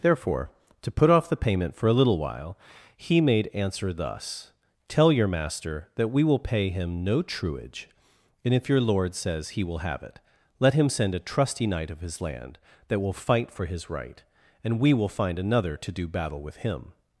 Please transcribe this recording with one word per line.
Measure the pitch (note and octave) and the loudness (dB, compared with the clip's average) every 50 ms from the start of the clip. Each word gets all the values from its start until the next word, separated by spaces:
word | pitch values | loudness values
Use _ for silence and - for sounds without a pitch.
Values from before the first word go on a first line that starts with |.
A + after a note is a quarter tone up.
Therefore, | - E3+ E3 - - G#2 D2+ B1+ C2+ - _ _ _ _ _ _ | 4 4 2 2 0 -2 -2 -2 -4 -8 _ _ _ _ _ _
to | - A#2+ | -8 -6
put | - - D3+ D#3 | 2 4 6 6
off | E3+ E3 D#3 - | 6 6 4 0
the | D#3 | -4
payment | - - A#2 G2 F#2 F2 D2+ - | -2 0 0 2 2 0 -2 -4
for | - - | 0 2
a | A2 A2+ | 4 6
little | B2 C3+ B2 G2+ | 6 6 4 4
while, | D#2 D2+ B1+ A#1 A#1+ D2 E2 F#2+ _ - - - - - - _ | 2 0 -4 -6 -8 -10 -12 -12 _ -18 -20 -20 -20 -20 -20 _
he | _ - - E3+ E3 | _ -2 2 4 4
made | D#3+ C#3+ A#2 G#2+ G#2 - - | 6 6 4 2 2 -2 -2
answer | G2+ G2 G2 - - - F#2+ F2 | -2 -2 -2 -2 -4 -4 -4 -4
thus: | E2 E2 B1 G1+ - - - - - - - _ _ _ _ _ _ _ | -4 -6 -6 -6 -8 -12 -12 -12 -14 -16 -20 _ _ _ _ _ _ _
'Tell | _ - D#3 D#3 E3 | _ 2 4 6 6
your | D3+ B2 G#2+ | 6 4 4
master | F#2+ F2+ D#2+ D#2 D2+ - - - E2 D2+ D2+ D#2 _ _ | 2 2 -2 -4 -6 -8 -8 -8 -8 -8 -8 -10 _ _
that | - A2+ | -4 -4
we | A2 B2+ C#3+ D#3 | 0 2 2 4
will | D#3 C#3+ B2+ | 4 2 0
pay | - - B2 G#2+ G2 F#2+ | 0 -2 -2 0 0 0
him | F2 F#2 F2 E2+ F2 F2 F2+ | -2 -4 -4 -4 -4 -4 -2
no | F#2+ A2 D3+ | 0 0 0
truage; | F3+ - - - - E2+ C#2+ B1+ A#1 C2 - - - _ _ _ _ _ _ _ _ _ _ _ _ | -2 -4 -6 -4 -4 -4 -4 -6 -10 -14 -16 -16 -18 _ _ _ _ _ _ _ _ _ _ _ _
and | B2 | 2
if | B2 B2+ - | 2 2 2
your | - C#3 C3 | 2 2 2
lord | B2 A2+ G#2 F#2+ F#2 F2+ F2+ | 4 2 2 2 0 -2 -4
says | - - F#2+ E2 D#2+ D2+ - | -4 -4 -4 -4 -4 -6 -6
he | - G#2+ F#2+ | -4 -4 -4
will | E2+ E2+ D#2+ D#2 | -4 -4 -4 -4
have | E2+ C#2 C2 | -4 -6 -6
it, | - - _ - _ _ _ _ _ _ _ _ | -10 -14 _ -20 _ _ _ _ _ _ _ _
let | C3 C3+ C3 | 2 4 4
him | D#3 D3+ C#3 | 4 2 2
send | - - A2 G2 F2+ | 2 0 0 0 -2
a | F2+ | -4
trusty | - - - - C#3 - - - A#2 | -6 -4 0 0 0 0 0 -2 -2
knight | G#2+ F#2+ D#2+ D#2+ D#2+ | -2 0 -2 -4 -6
of | D#2+ D2+ | -8 -10
his | F2 E2+ D#2+ - | -10 -10 -8 -6
land | F2+ D#2+ C2+ A#1+ B1 C2 C#2 _ _ _ - _ _ | -6 -8 -6 -8 -12 -16 -16 _ _ _ -20 _ _
that | _ A2 G2+ | _ -2 -2
will | G2 G2 F#2 | -2 -2 -4
fight | - - - B2 A#2 A#2 - | -4 0 0 0 0 0 -4
for | - - F#2+ | -8 -8 -6
his | E2 F#2 E2 - - | -6 -6 -8 -8 -8
right, | E2 C#2 B1+ B1 - - _ _ _ _ _ _ _ _ - | -10 -10 -10 -12 -16 -20 _ _ _ _ _ _ _ _ -4
and | A2 A#2 A2+ | -4 0 4
we | C3+ D3 | 4 4
will | C#3+ A#2 G#2 F#2+ | 4 4 2 0
find | - - G#2 F#2 F2 | 0 0 0 0 0
another | F2 F#2 G2+ A#2 A#2+ F#2+ E2+ D2 | -2 -2 0 0 0 0 -2 -6
to | - - - | -6 -8 -8
do | F2 F#2 F2 | -6 -6 -6
battle | D#2+ E2+ F2+ E2 D#2 C#2+ C#2+ | -4 -4 -6 -6 -6 -8 -8
with | C#2+ D2+ - | -10 -12 -12
him.' | - - A#2 F#2 B1+ B1 E2+ - _ _ _ _ _ | -6 -4 -4 -4 -4 -8 -16 -20 _ _ _ _ _